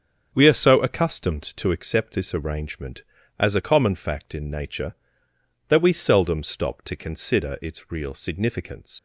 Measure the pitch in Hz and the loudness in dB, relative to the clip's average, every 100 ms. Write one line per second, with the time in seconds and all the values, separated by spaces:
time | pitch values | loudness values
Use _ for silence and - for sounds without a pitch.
0 | _ _ _ 131 147 139 135 131 123 - | _ _ _ 6 6 6 6 6 4 -2
1 | 165 - 90 76 - - 98 82 - 113 | -2 -2 -4 -4 -8 -4 -2 -2 0 -2
2 | - - - 82 73 76 76 - 67 64 | 0 -6 -4 -4 -4 -6 -6 -10 -12 -12
3 | _ _ _ _ 104 98 - 156 113 92 | _ _ _ _ 0 0 2 4 4 0
4 | - 71 _ 78 73 73 69 - 73 - | -4 -6 _ -10 -6 -6 -8 -6 -8 -8
5 | _ _ _ _ _ _ _ 156 180 170 | _ _ _ _ _ _ _ 4 4 2
6 | - 104 87 78 - - 69 - - 90 | 4 4 4 -2 -4 -4 -6 -6 -12 -10
7 | 82 80 - 113 73 - 80 - - 82 | -8 -8 -2 -2 -2 -8 -10 -10 -10 -8
8 | 69 67 - 85 113 - - 52 - - | -8 -8 -8 -4 -4 -4 -10 -16 -12 -12